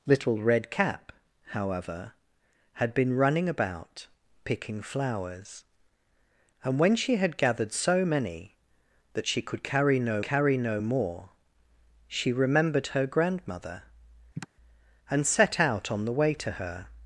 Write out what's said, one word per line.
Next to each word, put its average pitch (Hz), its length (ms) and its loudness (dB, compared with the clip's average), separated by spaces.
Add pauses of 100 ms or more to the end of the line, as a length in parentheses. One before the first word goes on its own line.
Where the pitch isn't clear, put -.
Little 127 340 4
Red 117 300 2
Cap, - 400 -2 (380)
however, 95 640 -6 (600)
had 117 220 -2
been 127 180 2
running 143 340 2
about 98 600 -6 (380)
picking 107 360 -4
flowers, 101 840 -6 (1000)
and 131 160 -2
when 190 160 6
she 233 220 0
had 185 200 0
gathered 117 340 2
so 185 320 0
many 110 520 -2 (580)
that - 140 -4
she - 160 -2
could - 200 -8
carry 139 360 2
no 110 240 -2
carry 143 360 2
no 113 240 -2
more, 98 500 -2 (800)
she - 240 -2
remembered 139 560 2
her 135 180 0
grandmother, 135 800 -2 (1300)
and 143 160 2
set - 360 2
out 120 320 2
on 104 120 -2
the 120 140 -2
way 151 160 2
to - 180 -6
her. 90 360 -8 (180)